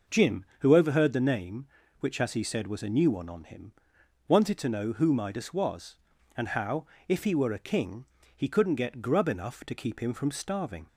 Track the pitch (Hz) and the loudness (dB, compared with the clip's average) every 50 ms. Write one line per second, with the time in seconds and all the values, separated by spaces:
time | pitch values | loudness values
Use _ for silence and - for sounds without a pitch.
0 | _ _ - 220 208 127 98 95 - _ _ _ - 135 151 170 165 156 139 156 | _ _ 4 4 4 4 4 -2 -8 _ _ _ 6 8 8 8 8 6 4 4
1 | 151 147 131 131 131 139 131 107 90 90 101 120 139 _ _ _ _ _ _ _ | 2 4 2 2 2 2 0 0 -4 -8 -10 -12 -12 _ _ _ _ _ _ _
2 | - 135 - - 127 113 - 117 107 - - 113 104 95 104 98 110 104 107 135 | -6 -6 -2 -2 -4 -2 -2 -4 -4 -2 -4 -6 -4 -4 -6 -6 -4 -2 2 4
3 | 170 156 110 90 85 85 87 85 80 - - 98 92 104 _ _ _ _ _ _ | 4 4 2 0 -8 -10 -12 -14 -14 -16 -18 -18 -18 -20 _ _ _ _ _ _
4 | _ _ _ _ _ - 156 208 214 208 202 - - 131 110 104 104 113 110 - | _ _ _ _ _ 4 6 6 6 4 -2 -4 -2 -4 -2 -2 -2 -4 0 0
5 | 156 160 143 120 104 98 98 120 117 - - 190 196 123 87 87 - - - _ | 2 2 2 0 -2 -4 -6 -8 -10 -6 -4 -4 -4 -4 -4 -8 -16 -18 -20 _
6 | _ _ _ _ _ _ _ - 117 104 - 123 104 101 127 160 - _ - - | _ _ _ _ _ _ _ -6 -6 -2 -2 -4 -2 -2 -4 -6 -6 _ -20 -20
7 | _ - 185 175 - 220 175 147 135 117 104 101 _ - - 190 110 90 92 117 | _ -2 -2 0 0 0 2 2 2 0 0 -4 _ -2 -2 -2 -2 -2 -8 -14
8 | 131 _ _ _ _ _ _ _ - - - 208 214 185 - 123 123 120 - 123 | -16 _ _ _ _ _ _ _ -6 0 2 2 2 2 2 0 -2 -6 -6 -8
9 | 107 120 143 190 202 151 113 90 87 117 - - - - 127 - - 117 - - | -2 2 2 2 2 0 -2 -4 -6 -10 -10 -12 -12 -12 -12 -6 -6 -8 -6 -4
10 | 113 120 120 - 139 147 143 - - - 196 202 180 113 90 82 85 - _ | -6 -6 -4 -2 -4 -4 -4 -4 -6 -6 -4 -4 -4 -6 -8 -12 -14 -16 _